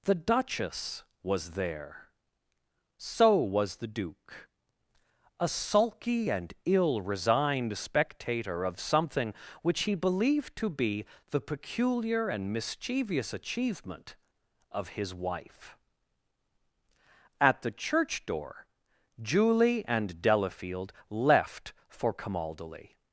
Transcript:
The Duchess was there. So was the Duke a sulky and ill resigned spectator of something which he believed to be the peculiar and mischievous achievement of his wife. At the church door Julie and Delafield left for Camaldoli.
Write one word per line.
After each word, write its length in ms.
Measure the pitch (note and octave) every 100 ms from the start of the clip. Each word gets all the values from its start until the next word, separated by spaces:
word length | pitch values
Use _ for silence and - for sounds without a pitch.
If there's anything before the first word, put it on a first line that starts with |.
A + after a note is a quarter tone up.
The 120 | -
Duchess 880 | F#3 E3+ A#3+ C4 - F#2 - - - _ _
was 300 | F#2 A2+ F2+
there. 560 | F2 F2+ D2+ C#2+ - - _ _ _ _ _ _ _ _ _
So 400 | - - A3+ G3+
was 400 | G#2+ G2+ G2+ -
the 120 | A2+
Duke 580 | G#2+ F2+ - - - - _ _ _ _ _ _ _ _ _
a 100 | F3
sulky 840 | - - G#3 A3+ - A#3+ A#3 G#3
and 240 | G2 F2 -
ill 360 | - F#3+ E3+ A2+
resigned 760 | F#2+ G2 G#2+ A#2+ D3 C#3 A#2 G2+
spectator 840 | - D3 D#3 - - A#2 G2+ F2
of 140 | F#2 F2
something 560 | - D#3 D#3+ - A2+ - - -
which 200 | E3+ E3+
he 120 | - F#3+
believed 580 | F#3 F#3 B3 D4 - -
to 120 | G#3+
be 360 | C#3+ A2+ G#2 - - _
the 100 | C#3+
peculiar 880 | - D3+ - - B3 B3 A3+ A3+ A3
and 240 | A2 G2
mischievous 800 | A2+ - - - C4 A3 D#3 A2+
achievement 840 | G2 - - B3+ G3 F#2 D#2+ - - _ _ _ _ _
of 200 | G2+ F#2
his 240 | - G2
wife. 640 | F#2 F2+ F2 - - - - _ _ _ _ _ _ _ _ _ _ _ _ _ _ _ _
At 220 | C#3 -
the 80 | A#2+
church 520 | - - D#4+ D#4+ -
door 420 | - D#2+ D2 - - _ _ _ _ -
Julie 640 | A2 E3+ A3+ A3+ A#3 A#3+
and 360 | - A#2 G#2 E2
Delafield 720 | G#2+ G#2+ F#2+ - F#2 F2+ F#2+ - -
left 640 | G#2+ C3+ C3 D#2 - - - _
for 260 | - A#2+
Camaldoli. 840 | - - F#2 D#2+ D#2+ E2 D#2 - _ _